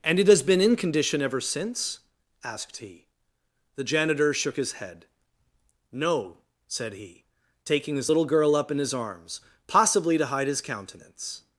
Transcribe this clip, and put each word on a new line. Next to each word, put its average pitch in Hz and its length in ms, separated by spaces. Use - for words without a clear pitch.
"And 170 160
it 196 80
has 190 160
been 185 180
in 226 140
condition 160 460
ever 135 200
since?" - 580
asked - 340
he. 92 300
The 139 80
janitor 151 500
shook - 220
his 131 180
head. 87 320
"No," 127 460
said 110 260
he, 95 320
taking 147 300
his 135 140
little 156 180
girl 151 300
up 147 160
in 143 60
his 135 160
arms, 98 480
possibly 185 500
to 147 100
hide 135 200
his 139 140
countenance. - 840